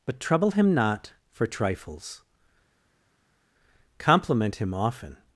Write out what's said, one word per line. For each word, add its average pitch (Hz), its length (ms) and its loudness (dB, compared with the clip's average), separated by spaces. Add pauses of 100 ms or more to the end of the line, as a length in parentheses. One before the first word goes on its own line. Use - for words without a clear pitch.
But 131 140 -6
trouble 175 320 2
him 202 220 4
not 107 400 0 (160)
for - 160 -2
trifles. 95 760 -6 (1800)
Compliment 135 580 2
him 92 180 -4
often. 98 420 -2 (200)